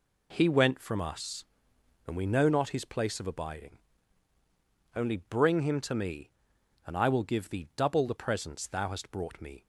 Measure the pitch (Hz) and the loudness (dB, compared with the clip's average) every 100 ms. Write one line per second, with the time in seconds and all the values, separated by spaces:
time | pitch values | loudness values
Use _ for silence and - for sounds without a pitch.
0 | _ _ _ - 170 139 131 127 - 107 | _ _ _ 2 6 8 6 4 -4 -2
1 | 80 71 - - - _ _ _ _ _ | -2 -6 -10 -10 -14 _ _ _ _ _
2 | - 87 95 123 151 147 135 131 - - | -6 -2 2 4 4 4 0 -4 -6 -4
3 | 110 - 95 87 80 78 71 - _ _ | -4 -4 -6 -6 -8 -8 -14 -20 _ _
4 | _ _ _ _ _ _ _ _ _ 110 | _ _ _ _ _ _ _ _ _ -2
5 | 120 107 - 117 151 170 147 147 - 120 | -2 -2 -4 2 4 4 0 -2 -2 -2
6 | 98 73 - _ _ _ _ _ - 87 | -2 -6 -12 _ _ _ _ _ -8 0
7 | 123 127 104 113 92 98 80 - 139 160 | 2 2 0 -2 -2 -10 -8 -2 2 2
8 | 127 113 - 104 82 71 - 92 98 95 | 0 -2 -2 -2 -4 -10 -6 -4 -4 -6
9 | - 98 85 - 76 69 | -8 -6 -6 -8 -14 -12